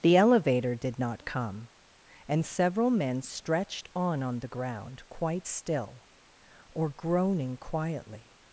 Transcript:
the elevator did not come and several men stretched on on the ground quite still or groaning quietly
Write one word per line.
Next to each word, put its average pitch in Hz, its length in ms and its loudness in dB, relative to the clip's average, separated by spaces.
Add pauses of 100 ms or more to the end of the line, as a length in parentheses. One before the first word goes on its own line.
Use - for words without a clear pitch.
the 170 160 8
elevator 147 580 6
did 120 220 -4
not 120 280 -4
come 113 440 -6 (580)
and 151 180 2
several 185 440 2
men 135 320 0
stretched - 760 -4
on 175 280 0
on 123 160 -2
the 120 80 -8
ground 123 640 -8
quite 170 380 -4
still 123 600 -6 (680)
or 160 180 -2
groaning 165 640 0
quietly 156 840 -6 (140)